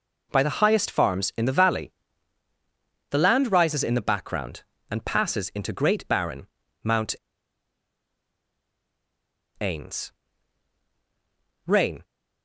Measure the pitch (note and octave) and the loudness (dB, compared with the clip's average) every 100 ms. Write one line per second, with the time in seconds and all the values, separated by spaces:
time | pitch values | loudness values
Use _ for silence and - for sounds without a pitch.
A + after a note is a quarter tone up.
0 | _ _ _ C3 C#3+ - G#3+ G#3+ - - | _ _ _ 0 0 2 2 2 0 2
1 | A2+ F#2 - - A#2 C#3+ F3+ F#2 C#2+ _ | 2 2 -4 -2 0 2 2 0 -8 _
2 | _ _ _ _ _ _ _ _ _ _ | _ _ _ _ _ _ _ _ _ _
3 | _ D3 F3 B3 B3+ F#3 E3 C#3 A#2+ A#2+ | _ 2 4 4 4 4 4 2 0 0
4 | A2 G2+ - D#2 A#1+ - _ _ _ A2+ | 0 -2 -2 -6 -4 -12 _ _ _ -6
5 | - - G3+ G#2+ F#2+ G#2 G2 G2 D3+ G#3 | -2 -2 0 -4 -4 -6 -6 -2 0 0
6 | - G#2+ F2 C#2 - _ _ _ A2 A2+ | -2 -2 -2 -6 -14 _ _ _ -2 -2
7 | A2 - _ _ _ _ _ _ _ _ | -2 -10 _ _ _ _ _ _ _ _
8 | _ _ _ _ _ _ _ _ _ _ | _ _ _ _ _ _ _ _ _ _
9 | _ _ _ _ _ - G2+ D#2+ C2+ - | _ _ _ _ _ -6 -4 -4 -8 -10
10 | - _ _ _ _ _ _ _ _ _ | -12 _ _ _ _ _ _ _ _ _
11 | _ _ _ _ _ _ - G3 A#2 D2 | _ _ _ _ _ _ 0 2 2 -4
12 | - _ _ _ | -16 _ _ _